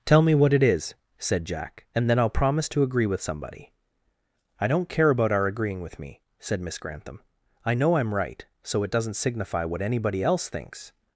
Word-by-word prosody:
"Tell 155 +1 +8
me 160 0 +5
what 145 -1 +6
it 140 -1 +5
is," 115 - +2 0.2
said 85 -3 -1
Jack, - - -8
"and 115 +1 +1
then 120 - +4
I'll 120 -2 +4
promise 140 +6 +1
to 145 - +2
agree 125 -3 +1
with 95 -3 -2
somebody." 75 -1 -8 0.9
"I - - +1
don't 170 +5 0
care 160 -1 +4
about 115 -6 +3
our 100 -1 +2
agreeing 100 -2 -4
with 85 - -13
me," 70 - -14 0.2
said - - -4
Miss 85 -2 -6
Grantham. 75 -1 -12 0.4
"I 115 - +2
know 155 +8 +3
I'm 115 -8 -1
right, 100 -2 -4 0.2
so 105 - -1
it 100 - -5
doesn't 115 -2 -1
signify 100 -7 -2
what 85 +2 -5
anybody 105 -2 -1
else 180 +1 +1
thinks." - - -11
115 Hz, 205 wpm, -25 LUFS, 95-140 Hz, 0.9 s, Tell